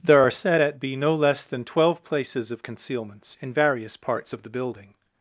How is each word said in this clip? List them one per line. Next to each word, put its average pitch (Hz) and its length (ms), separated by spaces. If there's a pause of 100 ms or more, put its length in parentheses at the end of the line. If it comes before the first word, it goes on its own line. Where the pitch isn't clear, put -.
There 147 180
are 127 100
said 165 320
at 143 180
be 131 180
no 147 200
less 143 280
than 123 200
twelve 165 400
places 123 480
of 113 100
concealments 110 760
in 131 120
various 127 440
parts - 360
of 117 120
the 113 80
building. 117 420 (280)